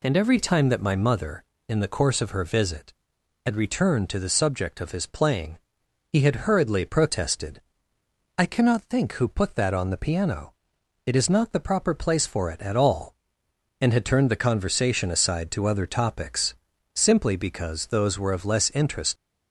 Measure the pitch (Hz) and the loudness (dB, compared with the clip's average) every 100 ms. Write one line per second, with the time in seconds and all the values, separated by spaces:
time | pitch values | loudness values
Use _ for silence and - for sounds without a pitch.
0 | 131 156 214 247 - 175 139 113 101 95 | 2 2 4 2 2 2 2 2 0 0
1 | 110 113 76 - _ _ - 107 101 - | 0 0 -4 -10 _ _ -6 -4 -2 0
2 | 139 - 113 98 85 113 98 76 - _ | 0 2 -4 -4 -2 0 0 -4 -14 _
3 | _ _ _ _ - 107 104 - 190 131 | _ _ _ _ -6 -2 -4 0 2 2
4 | 95 98 90 - 156 131 85 - 87 90 | -2 -4 -2 0 0 0 -6 -6 -8 -8
5 | - - 156 107 80 82 _ _ _ _ | -10 0 0 0 -6 -14 _ _ _ _
6 | _ 156 143 127 - 208 117 101 85 156 | _ 2 4 2 0 2 2 0 0 2
7 | 156 - 80 - 76 73 _ _ _ _ | 2 0 -4 -4 -8 -12 _ _ _ _
8 | _ _ _ - 180 - 240 233 _ 247 | _ _ _ -2 0 2 2 2 _ -4
9 | 151 - 120 - 202 - 95 92 92 92 | -4 -2 -2 0 -2 0 0 0 -2 -2
10 | - 170 196 78 - _ _ _ _ _ | -2 0 -2 -4 -10 _ _ _ _ _
11 | - 127 123 202 233 170 - 190 - 156 | 0 0 4 2 2 -4 -2 -2 0 -2
12 | - 160 - 107 87 87 98 110 139 92 | 0 0 0 -2 -4 -4 -2 2 2 2
13 | - _ _ _ _ _ _ _ 127 120 | -8 _ _ _ _ _ _ _ 2 2
14 | - 131 135 110 123 113 92 - 127 117 | 2 2 4 2 0 0 -2 0 0 0
15 | 92 82 - 85 85 - 101 101 87 - | -2 0 0 -2 -4 -2 0 0 -2 -2
16 | 117 - 78 - - - _ _ _ - | -2 -4 -8 -4 -6 -6 _ _ _ 0
17 | - 220 113 95 95 - 85 80 - 110 | 4 4 2 0 -4 -6 -8 -6 -2 0
18 | 104 98 98 92 98 110 - 135 147 - | 0 -2 -4 -2 -2 0 0 0 -2 -2
19 | 80 - _ _ _ | -6 -6 _ _ _